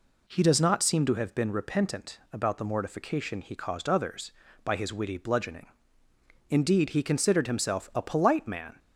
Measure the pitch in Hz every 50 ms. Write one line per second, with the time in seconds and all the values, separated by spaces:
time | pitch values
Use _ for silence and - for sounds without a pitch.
0 | _ _ _ _ _ _ - - 175 165 147 143 160 175 196 - - - - 160
1 | 147 127 120 110 113 98 _ - 117 107 101 104 - - - 202 202 196 - 98
2 | - - - - _ _ - 113 117 110 104 - 110 104 107 107 98 90 - 104
3 | - - - 151 - - - 98 - - 104 - - - 87 98 - 143 175 185
4 | 113 82 - - - - _ - - - - - _ - 107 92 107 92 101 104
5 | 107 98 95 90 _ 113 120 120 - - 82 - - - _ _ _ _ _ _
6 | _ _ _ _ _ _ - _ _ _ 151 147 143 151 196 190 156 131 - 147
7 | 139 - 151 139 - 208 190 175 127 127 120 113 - 113 98 95 - - - 120
8 | - - - 156 170 233 311 320 - 113 95 85 80 78 - - _ _ _